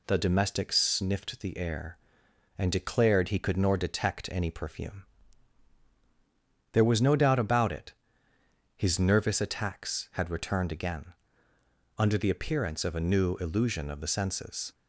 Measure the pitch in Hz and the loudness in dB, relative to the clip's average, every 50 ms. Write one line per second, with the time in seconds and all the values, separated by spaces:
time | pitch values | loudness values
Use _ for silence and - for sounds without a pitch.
0 | _ - 101 87 104 92 90 98 101 - - - 90 - - - - - - - | _ 0 0 2 4 4 4 4 2 0 -2 -4 -4 0 0 0 0 0 -2 -2
1 | 98 95 98 95 - - - - - 95 - - 90 82 78 76 78 82 - _ | 0 -2 -2 -2 -4 -12 -12 -8 -8 -8 -6 -6 -6 -6 -6 -6 -8 -12 -14 _
2 | _ _ _ _ _ _ _ _ _ _ _ - 101 90 85 92 - - - - | _ _ _ _ _ _ _ _ _ _ _ -2 0 0 0 0 -4 -2 2 4
3 | 117 113 104 95 90 - 98 92 - - 90 92 95 98 98 92 90 85 - - | 4 6 6 4 2 2 -2 -2 0 0 0 2 2 2 2 2 0 -4 -4 -2
4 | - 98 - - - - 90 92 87 82 - - 82 78 - - 85 - 101 98 | -2 -2 -2 -4 -10 -6 -4 -2 -2 -2 -4 -6 -10 -8 -8 -10 -10 -10 -10 -16
5 | - _ _ _ - - - _ _ _ _ _ - _ _ _ _ _ _ _ | -20 _ _ _ -20 -20 -20 _ _ _ _ _ -20 _ _ _ _ _ _ _
6 | _ _ _ _ _ _ _ _ _ _ _ _ _ _ - 117 110 117 120 107 | _ _ _ _ _ _ _ _ _ _ _ _ _ _ 4 4 6 6 6 4
7 | 123 139 147 139 143 135 131 127 110 101 123 120 117 101 85 73 - - - _ | 4 4 4 4 4 4 4 2 2 2 2 2 2 0 -2 -6 -12 -18 -20 _
8 | _ _ _ _ _ _ _ _ _ _ _ _ _ _ _ _ - 92 - - | _ _ _ _ _ _ _ _ _ _ _ _ _ _ _ _ 0 0 2 2
9 | 92 92 101 107 104 110 101 - 104 - - - 110 98 - _ - - - - | 4 4 4 4 2 0 -2 -2 -4 -4 -4 -6 -6 -6 -6 _ -10 -8 -8 -8
10 | - _ - - 87 85 85 82 - - 101 92 90 82 80 85 - 90 85 76 | -10 _ -6 -6 -4 -4 -4 -6 -4 -2 -2 -2 0 -2 -4 -4 -6 -6 -6 -6
11 | - 90 - _ _ _ _ _ _ _ _ _ _ _ _ _ _ _ _ - | -10 -16 -20 _ _ _ _ _ _ _ _ _ _ _ _ _ _ _ _ 2
12 | 110 104 104 101 - 98 90 - - - 156 147 113 82 78 - - 90 80 82 | 2 2 2 2 0 0 0 -2 -4 -4 -2 -2 -2 -2 -4 -4 -4 -4 -2 0
13 | 82 87 98 98 95 90 90 - 87 82 82 107 120 117 - 82 71 71 73 73 | 0 2 2 4 2 2 0 -2 -4 -2 0 0 0 0 -2 -4 -6 -6 -6 -6
14 | 80 80 - 107 98 95 - - - - - - - - _ _ _ | -6 -4 -2 -2 -2 -4 -4 -6 -10 -10 -10 -10 -10 -10 _ _ _